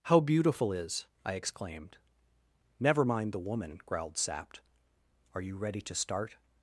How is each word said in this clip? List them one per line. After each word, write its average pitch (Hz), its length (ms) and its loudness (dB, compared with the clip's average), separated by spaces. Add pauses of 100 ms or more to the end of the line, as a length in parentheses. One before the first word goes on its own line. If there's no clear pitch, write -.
"How 170 160 8
beautiful 151 540 4
is!" 87 340 -6 (180)
I 95 80 -4
exclaimed. 87 640 -8 (800)
"Never 143 260 6
mind 110 260 0
the 98 80 -4
woman," 90 460 -4
growled 82 320 -6
Sapt. - 440 -6 (760)
"Are 92 60 -4
you 95 160 -8
ready 101 240 -4
to - 140 -12
start?" 101 420 -4 (260)